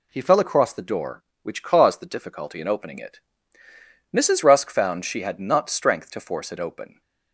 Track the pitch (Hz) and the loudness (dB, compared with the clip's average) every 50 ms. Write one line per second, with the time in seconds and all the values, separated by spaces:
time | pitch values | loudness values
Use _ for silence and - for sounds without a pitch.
0 | _ _ _ 135 123 - 185 208 190 - - 147 127 - - - 92 90 107 87 | _ _ _ -8 2 4 4 4 4 2 2 2 2 2 -2 -12 -6 -4 -4 -4
1 | 73 64 60 - _ _ _ _ _ 110 - - - - - 170 139 101 - - | -4 -6 -10 -14 _ _ _ _ _ -10 -10 -10 -2 2 6 6 6 6 4 0
2 | - - - 113 - 90 - - 76 73 - 85 78 95 107 104 - 80 69 64 | -10 -10 -10 -10 -10 -12 -12 -12 -12 -10 -10 -8 -4 -4 -4 -4 -4 -14 -16 -16
3 | 55 - _ - _ _ _ _ _ _ _ _ - - - - - _ _ _ | -16 -18 _ -20 _ _ _ _ _ _ _ _ -20 -20 -20 -20 -20 _ _ _
4 | _ _ - 240 - - 392 349 - 147 139 139 - - - - 101 92 87 90 | _ _ -2 -2 0 0 0 4 8 8 6 6 4 -4 -2 -2 -2 0 -4 -6
5 | 90 - - - 92 101 87 95 95 101 143 151 - - - - - 139 98 80 | -8 -8 -8 -6 -6 -6 -8 -8 -2 0 0 0 0 -4 -8 -2 0 0 0 0
6 | - - - 107 - - 90 76 73 - 87 85 87 80 _ - - - _ _ | -6 -14 -16 -16 -10 -8 -10 -10 -8 -10 -10 -8 -8 -8 _ -12 -18 -18 _ _
7 | _ _ _ _ _ _ | _ _ _ _ _ _